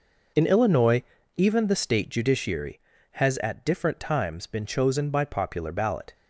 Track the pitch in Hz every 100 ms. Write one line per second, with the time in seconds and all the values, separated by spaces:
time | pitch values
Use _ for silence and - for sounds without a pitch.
0 | _ _ _ - 165 202 240 151 117 120
1 | - _ _ - 196 226 214 196 - 110
2 | - 117 117 131 - 80 71 - _ _
3 | _ - 139 127 113 - - 277 165 -
4 | - 147 90 80 - 107 107 - 131 135
5 | 143 143 143 - 92 85 78 90 107 85
6 | - _